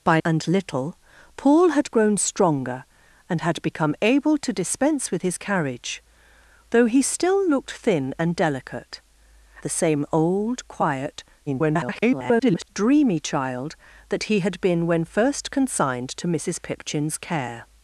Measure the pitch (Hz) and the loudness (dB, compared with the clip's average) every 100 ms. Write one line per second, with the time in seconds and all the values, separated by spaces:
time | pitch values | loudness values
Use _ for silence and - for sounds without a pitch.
0 | - 160 170 160 - 185 - 131 139 - | 4 2 2 -2 0 -2 -2 -6 -6 -12
1 | _ - - - 269 302 359 285 269 233 | _ -20 -20 0 4 6 6 2 0 2
2 | 214 202 - - 185 143 123 127 - _ | 2 2 -2 2 2 2 -4 -10 -14 _
3 | _ _ _ 170 175 156 160 - 156 151 | _ _ _ -2 -2 -2 -6 -2 -2 2
4 | 208 277 302 302 - 196 170 - 277 294 | 2 2 2 0 -2 -4 -4 0 0 0
5 | - 180 180 - - 196 143 123 - - | -4 -4 -4 -6 -4 -2 -2 -6 -10 -12
6 | _ _ _ _ _ _ _ 233 240 262 | _ _ _ _ _ _ _ 4 6 4
7 | 254 - 349 392 381 277 - - - 165 | 2 0 2 2 2 0 -2 -6 0 0
8 | 131 - 165 170 165 131 - 120 - - | 0 -2 -2 0 -2 -2 -8 -14 -12 -20
9 | _ _ _ - _ - 160 - 170 151 | _ _ _ -20 _ -10 -8 -2 0 0
10 | 147 160 160 190 214 247 - - 185 135 | 0 0 2 0 -2 -6 -10 -2 -2 -2
11 | 139 - - _ 147 127 156 151 123 - | -8 -12 -20 _ -6 0 2 0 -2 -2
12 | 220 262 - 233 254 165 - - 214 294 | 0 0 0 2 4 0 -2 -2 2 4
13 | 269 160 - 151 131 123 143 - - - | 4 0 -2 -4 -4 -6 -8 -12 -20 -20
14 | _ 190 - 214 190 180 190 170 170 170 | _ -6 0 0 0 -2 0 2 2 0
15 | 165 - 254 277 - 277 262 - 147 123 | 0 0 0 0 -4 -2 -2 0 -2 -2
16 | 127 - 175 160 - 165 - - - 156 | -8 -6 -2 -2 -4 -8 -8 -10 -6 -4
17 | 151 - - 165 120 117 - _ | -4 -6 -4 -4 -4 -10 -18 _